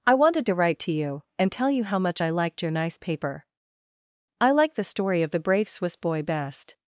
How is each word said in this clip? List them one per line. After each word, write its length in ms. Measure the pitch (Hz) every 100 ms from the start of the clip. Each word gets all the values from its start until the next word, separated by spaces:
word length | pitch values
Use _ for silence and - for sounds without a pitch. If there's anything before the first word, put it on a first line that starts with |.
I 100 | -
wanted 320 | 262 311 339 233
to 80 |
write 240 | 180 170 165
to 120 | -
you, 300 | 156 147 143 _ -
and 140 | 190
tell 180 | - 262
you 140 | 269
how 160 | 202 196
much 240 | 180 -
I 80 | 165
liked 320 | 170 170 -
your 100 | 170
nice 260 | 160 165 -
paper. 480 | - 156 143 139 _ _ _ _ _ _ _ _ _ _
I 120 | 247
like 240 | 285 311 -
the 80 |
story 380 | 196 - 190 175
of 80 | 160
"The 100 | 170
Brave 260 | 160 196 214
Swiss 300 | - 175 -
Boy" 240 | 170 156
best. 560 | 151 156 139 - - - _